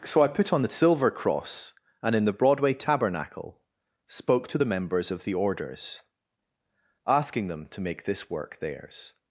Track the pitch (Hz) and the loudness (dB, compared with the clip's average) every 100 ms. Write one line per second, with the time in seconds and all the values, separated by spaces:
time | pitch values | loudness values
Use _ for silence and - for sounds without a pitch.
0 | - 156 139 143 196 160 120 - 165 160 | 2 4 4 4 2 2 2 4 4 6
1 | 127 - 101 73 - - - _ _ _ | 2 2 -2 -2 -2 -4 -6 _ _ _
2 | 113 113 107 101 131 139 139 135 - 143 | 0 2 2 4 2 4 2 0 0 2
3 | 110 87 76 - - _ _ _ _ _ | 0 -2 -8 -12 -14 _ _ _ _ _
4 | _ - - 123 - 151 131 95 90 90 | _ -6 2 2 2 -2 0 0 0 -2
5 | 87 90 - 92 101 90 69 67 - - | -2 -6 -4 -2 -2 -2 -8 -10 -12 -12
6 | _ _ _ _ _ _ _ _ _ _ | _ _ _ _ _ _ _ _ _ _
7 | - 139 147 120 95 80 78 - 90 80 | 0 2 2 -2 -4 -6 -10 -6 -6 -4
8 | - 95 - 80 - - 78 67 - - | -4 -4 -4 -8 -8 -8 -8 -8 -12 -14
9 | - _ _ | -14 _ _